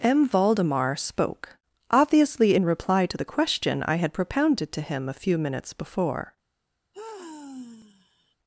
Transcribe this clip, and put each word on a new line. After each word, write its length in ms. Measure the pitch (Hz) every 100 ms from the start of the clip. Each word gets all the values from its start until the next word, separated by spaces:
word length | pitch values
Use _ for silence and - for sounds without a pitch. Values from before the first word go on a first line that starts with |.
M. 240 | 233 285 277
Valdemar 680 | 185 202 214 170 135 131
spoke, 640 | 139 - - 165 - - - _ _ _
obviously 640 | 240 294 302 285 - 220
in 100 | 190
reply 420 | 170 165 - 190 180
to 120 | -
the 80 | -
question 580 | - 320 - - 139
I 120 | - 165
had 180 | 160
propounded 580 | - 180 269 311 262 151
to 100 | -
him 280 | 151 139 131
a 100 | 139
few 180 | - 170
minutes 360 | 147 131 -
before. 600 | - 160 - 170 120 - _ _ _ _ _ _ 392 453 403 339 302 285 262 240 226 214 196 185 _ _ _